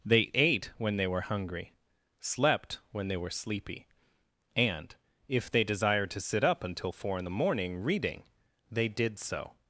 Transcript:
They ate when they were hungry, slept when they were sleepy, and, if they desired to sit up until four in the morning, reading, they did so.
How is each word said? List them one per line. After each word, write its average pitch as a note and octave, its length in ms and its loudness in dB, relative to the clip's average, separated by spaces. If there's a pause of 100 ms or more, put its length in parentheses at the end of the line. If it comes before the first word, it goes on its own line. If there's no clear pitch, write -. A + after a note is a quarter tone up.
They A2+ 280 6
ate C3 440 2
when G#2+ 200 0
they F#2+ 100 2
were F2+ 140 0
hungry, F2 520 -4 (460)
slept - 600 0 (120)
when G2+ 160 -2
they F#2+ 100 0
were F2 120 -4
sleepy, - 580 -8 (680)
and, F#2+ 400 0 (320)
if B2+ 240 0
they A#2 120 4
desired G#2 480 2
to - 80 -6
sit G#2+ 240 0
up E3+ 200 2
until F2+ 280 -4
four F#2+ 280 -4
in F#2 60 -4
the F#2 60 -4
morning, F#2+ 500 -2
reading, B2+ 440 -2 (480)
they A2+ 180 0
did A2 300 -2
so. - 380 -8 (140)